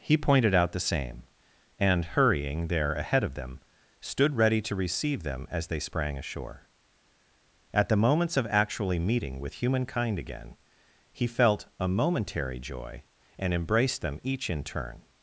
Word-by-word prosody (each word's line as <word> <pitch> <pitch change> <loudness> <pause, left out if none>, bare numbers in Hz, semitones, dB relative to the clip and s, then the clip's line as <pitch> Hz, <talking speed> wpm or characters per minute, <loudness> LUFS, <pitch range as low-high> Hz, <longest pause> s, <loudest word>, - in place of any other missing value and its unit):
He 155 - +4
pointed 130 -9 +4
out 90 -1 +4
the 95 - -4
same, 75 -9 -2 0.5
and, 95 -3 +3
hurrying 75 0 +2
there 75 -3 0
ahead - - +1
of - - -3
them, 65 0 -10 0.4
stood 140 +1 +1
ready 110 -1 +4
to 105 -2 -3
receive 95 - -1
them 75 -3 -6
as 85 -2 -3
they 80 - -3
sprang 75 -2 -3
ashore. 70 - -9 1.0
At 105 0 +3
the 110 - +3
moments 150 +11 +3
of 135 -4 +2
actually 105 -3 +1
meeting 85 - -1
with 70 0 -7
humankind 125 -3 -1
again, - - -10 0.5
he 120 - -2
felt 115 -3 +3
a 95 - 0
momentary 90 - -1
joy 60 -1 -10 0.3
and 95 -2 -1
embraced 110 +9 +1
them 75 -2 -5
each 135 +1 -3
in 75 -5 -3
turn. 60 -4 -8
95 Hz, 160 wpm, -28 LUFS, 75-120 Hz, 1.0 s, He